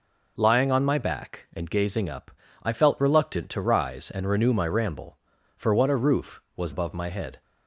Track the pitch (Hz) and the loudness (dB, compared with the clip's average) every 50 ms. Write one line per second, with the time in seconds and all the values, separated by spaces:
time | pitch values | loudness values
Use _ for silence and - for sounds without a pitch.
0 | _ _ _ _ _ _ _ - 107 110 117 123 135 135 131 131 139 139 147 147 | _ _ _ _ _ _ _ 2 4 4 4 4 4 2 2 2 2 2 0 0
1 | - 87 76 58 - - - - - _ - 95 85 82 - 101 101 101 - 117 | 0 -2 -4 -4 -8 -14 -16 -20 -20 _ -8 -8 -6 -2 0 0 0 0 0 -2
2 | 101 82 69 - _ - - _ _ _ - _ - 113 117 - 156 147 - - | -2 -2 -6 -8 _ -16 -20 _ _ _ -20 _ -4 -4 0 4 2 2 4 2
3 | 139 139 151 156 147 - - 87 - - - 104 92 110 117 92 73 65 64 65 | 0 4 4 2 2 2 -6 -6 -6 -4 -6 -4 0 2 2 2 2 -2 -6 -10
4 | - - - 98 92 95 101 104 113 123 117 101 87 82 90 113 113 95 78 71 | -10 -8 -6 -4 -2 0 0 2 2 2 2 2 0 0 0 0 0 -2 -4 -6
5 | - - - _ _ _ _ _ _ _ _ _ - 113 104 110 131 135 143 123 | -12 -14 -16 _ _ _ _ _ _ _ _ _ 0 2 2 2 2 2 0 0
6 | 120 147 131 85 73 - - - _ _ _ - 90 82 73 87 87 82 - 87 | 2 2 2 2 -2 -6 -18 -20 _ _ _ -6 -6 -4 -2 -4 -6 -4 -4 -6
7 | 87 87 85 101 80 67 69 - _ _ _ _ _ | -6 -6 -6 -6 -8 -8 -12 -16 _ _ _ _ _